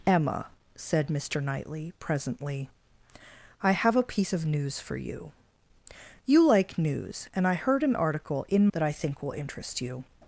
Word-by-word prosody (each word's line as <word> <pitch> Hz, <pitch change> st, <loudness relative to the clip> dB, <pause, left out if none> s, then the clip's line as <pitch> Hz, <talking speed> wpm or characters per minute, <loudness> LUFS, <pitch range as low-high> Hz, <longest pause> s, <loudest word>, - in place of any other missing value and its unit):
"Emma," 170 Hz, -8 st, +3 dB, 0.3 s
said 155 Hz, -2 st, -1 dB
Mister 150 Hz, 0 st, -2 dB
Knightley 155 Hz, +4 st, -6 dB
presently, 140 Hz, -2 st, -4 dB, 0.9 s
"I 195 Hz, -1 st, +5 dB
have 230 Hz, +4 st, +3 dB
a 255 Hz, -, +6 dB
piece 200 Hz, -6 st, -2 dB
of 165 Hz, -4 st, -1 dB
news 140 Hz, -3 st, -2 dB
for -, -, -7 dB
you. -, -, -9 dB, 0.9 s
You 305 Hz, +5 st, +8 dB
like 200 Hz, -, +5 dB
news, 150 Hz, -4 st, -3 dB
and 185 Hz, -1 st, +2 dB
I 185 Hz, -, +4 dB
heard 265 Hz, -, +1 dB
an 265 Hz, -5 st, +3 dB
article 155 Hz, -5 st, -2 dB
in 200 Hz, +1 st, +6 dB
that 165 Hz, -, -3 dB
I 150 Hz, -1 st, +2 dB
think 150 Hz, -2 st, -5 dB
will 145 Hz, -, -4 dB
interest 145 Hz, -1 st, -7 dB
you." 125 Hz, +1 st, -8 dB
155 Hz, 165 wpm, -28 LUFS, 140-195 Hz, 0.9 s, You